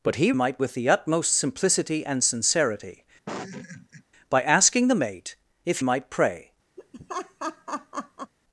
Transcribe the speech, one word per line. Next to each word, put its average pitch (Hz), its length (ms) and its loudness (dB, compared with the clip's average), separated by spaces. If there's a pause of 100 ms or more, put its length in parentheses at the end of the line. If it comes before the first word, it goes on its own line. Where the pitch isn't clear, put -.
But 107 120 0
he 165 180 2
might 139 300 0
with 131 160 -2
the 123 160 0
utmost 165 480 2
simplicity 160 680 0
and 135 180 -2
sincerity, 113 800 0 (1300)
by 135 140 4
asking 190 440 4
the 254 80 4
mate 104 400 -4 (300)
if 175 160 -2
might 127 300 0
pray. 101 420 -2 (2000)